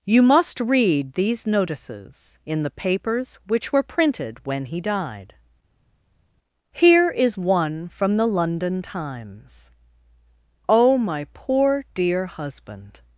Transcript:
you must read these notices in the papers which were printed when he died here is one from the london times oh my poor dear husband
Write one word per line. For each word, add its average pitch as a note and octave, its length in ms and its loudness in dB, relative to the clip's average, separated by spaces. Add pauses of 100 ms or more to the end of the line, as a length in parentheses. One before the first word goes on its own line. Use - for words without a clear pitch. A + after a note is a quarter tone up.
you A#3 200 4
must C#4+ 360 4
read G#3 540 2
these A3 320 -2
notices D#3 960 -6
in D#3 200 -4
the D3 80 -4
papers A3+ 760 -4
which A3+ 260 -2
were C#4 120 2
printed D#3+ 640 -2
when C#3 180 -4
he D#3+ 160 -8
died D#3+ 540 -6 (1300)
here F4 400 4
is B3 280 0
one F3 500 -2
from G3+ 300 0
the A3 80 2
london F3+ 560 -2
times B2 880 -12 (1000)
oh A#3+ 300 6
my D#3+ 340 -2
poor C#4 600 0
dear F3+ 320 0
husband G#2 760 -12 (160)